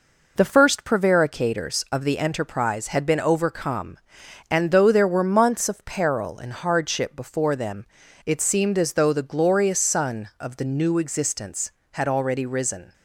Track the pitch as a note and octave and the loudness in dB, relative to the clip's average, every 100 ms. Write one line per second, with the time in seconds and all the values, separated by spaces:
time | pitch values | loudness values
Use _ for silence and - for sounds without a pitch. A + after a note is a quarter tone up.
0 | _ _ _ - F#3+ C#4 C#4 - - G#3+ | _ _ _ 0 4 6 6 2 -2 0
1 | F#3+ F3+ D#3 - A#2+ G#2+ D2 - - C3+ | 4 4 2 0 -2 -2 -6 -8 -4 -4
2 | C#3 C#3 D#3 D#3+ D3+ - A#2 G#2+ - C#3+ | -2 -2 -2 -4 -6 -2 -2 -4 -4 -4
3 | C#3+ D#3 D3+ E3 E3 - - A#2 F2 F2+ | 0 0 2 0 0 -4 -6 -6 -8 -16
4 | _ - - - _ D#3+ E3+ F#3 G3+ G#3+ | _ -20 -20 -20 _ -2 4 6 6 6
5 | G3+ F3+ F#3 G#3 A#3 A#3 - G3+ - - | 4 2 2 4 2 2 -6 -6 -10 -2
6 | E3 B2+ F#2+ E2+ B2 A#2+ F3 E3+ D3+ - | 0 0 -4 -10 -14 -8 0 0 0 -4
7 | C3 - A#2+ - D#3 C3+ A2 G2+ - _ | -4 -6 -8 -2 0 0 -4 -8 -16 _
8 | - - - D#3 - G3 G3+ F#3+ E3 - | -20 -12 -6 -2 0 0 0 0 0 2
9 | D3+ D3 C#3 D3 E3+ F#3+ G3 F3+ - F3+ | 2 2 -4 0 2 2 0 0 -2 0
10 | C#3 A2+ G#2 _ C3+ B2 C3+ C#3 E3 E3+ | -2 -6 -12 _ -12 -6 -4 0 0 0
11 | D#3 - D3 - G2+ - - _ _ - | -2 -4 -4 -6 -10 -8 -10 _ _ -6
12 | C#3 C3+ C3 C3 B2+ C3 B2 F#2+ E2+ _ | -2 0 -2 -4 -4 -4 -4 -6 -16 _